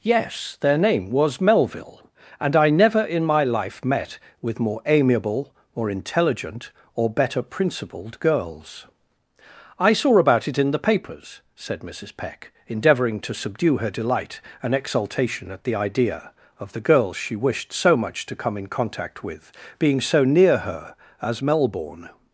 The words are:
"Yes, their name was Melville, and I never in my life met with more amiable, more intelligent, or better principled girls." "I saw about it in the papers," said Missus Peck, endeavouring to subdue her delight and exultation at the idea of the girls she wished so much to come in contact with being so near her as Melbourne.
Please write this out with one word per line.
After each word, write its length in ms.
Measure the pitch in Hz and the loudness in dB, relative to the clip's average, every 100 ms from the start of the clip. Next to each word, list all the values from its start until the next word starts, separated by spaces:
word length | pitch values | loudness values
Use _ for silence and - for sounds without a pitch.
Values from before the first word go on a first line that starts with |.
"Yes, 560 | 214 226 - - - - | 2 2 0 -10 -14 0
their 180 | 143 147 | 2 4
name 320 | 208 143 92 | 4 2 0
was 300 | 131 151 131 | 2 2 2
Melville, 600 | 185 214 123 - - - _ _ - - | 4 4 2 -4 -14 -20 _ _ -20 -4
and 160 | 143 | 2
I 140 | 156 151 | 4 4
never 340 | 151 214 220 | 6 4 4
in 200 | - 165 | 0 -2
my 200 | 160 151 | 2 2
life 420 | 135 117 95 - | 2 0 -4 -4
met 320 | 127 127 82 - - _ | -2 -2 -4 -12 -20 _
with 180 | 117 110 | -8 -2
more 220 | 110 107 - | -4 -2 2
amiable, 680 | 151 131 117 104 113 143 _ _ | 4 4 4 0 -4 -6 _ _
more 160 | - 110 | -4 -4
intelligent, 800 | 95 - 170 170 123 80 113 - _ _ | -4 -2 0 2 0 -6 -12 -16 _ _
or 120 | - 117 | -2 0
better 360 | 110 135 135 | 0 0 -2
principled 760 | 123 - 185 - 92 90 104 - | -6 -4 -4 -2 -10 -12 -12 -2
girls." 680 | 160 143 85 78 78 - - _ _ _ _ _ - - - - | 0 0 -2 -10 -18 -20 -20 _ _ _ _ _ -20 -20 -20 2
"I 160 | 190 | 2
saw 240 | 214 285 214 | 4 6 6
about 300 | 143 117 - | 6 4 2
it 100 | 139 | 0
in 140 | 139 | 0
the 100 | 151 | 0
papers," 600 | - 214 - 76 - - _ | 0 0 -4 -16 -18 -20 _
said 280 | _ - 90 | _ -10 -8
Missus 280 | 87 - 98 | -8 -12 -16
Peck, 400 | - - - - _ | -10 -12 -12 -20 _
endeavouring 540 | _ 110 151 131 123 107 | _ 0 4 4 2 -2
to 160 | - | -8
subdue 420 | 120 110 98 170 120 | -8 -8 -2 0 0
her 140 | 107 | -2
delight 500 | 95 113 120 87 - - - | -4 -2 -2 -4 -16 -18 -10
and 100 | 120 | -4
exultation 760 | 135 - 123 101 - 123 - 90 | -4 -2 -4 -2 -2 -2 -4 -10
at 140 | 95 | -8
the 100 | - | -4
idea 560 | 107 104 104 117 82 - _ _ _ | -2 -2 0 0 -2 -12 _ _ _
of 140 | 98 | -12
the 80 | 113 | -4
girls 340 | 110 147 101 | 2 2 2
she 200 | - - | -6 -8
wished 360 | 107 131 - - | -4 -2 -4 -8
so 240 | - 180 | 0 2
much 300 | 143 107 - | 2 0 -8
to 100 | - | -12
come 220 | 113 117 104 | -6 -6 -6
in 80 | |
contact 580 | 98 - 110 - 87 - | -8 -4 -4 -4 -10 -10
with 280 | 98 78 - - - - | -12 -12 -18 -20 -20 -2
being 240 | 156 135 | 0 0
so 220 | - 156 | 2 2
near 340 | 131 156 185 123 | 4 6 6 4
her 380 | 92 85 80 - - _ | -2 -8 -12 -20 -20 _
as 220 | 110 117 | -6 -2
Melbourne. 680 | 139 156 127 92 76 82 87 _ _ | 0 0 0 -2 -10 -12 -20 _ _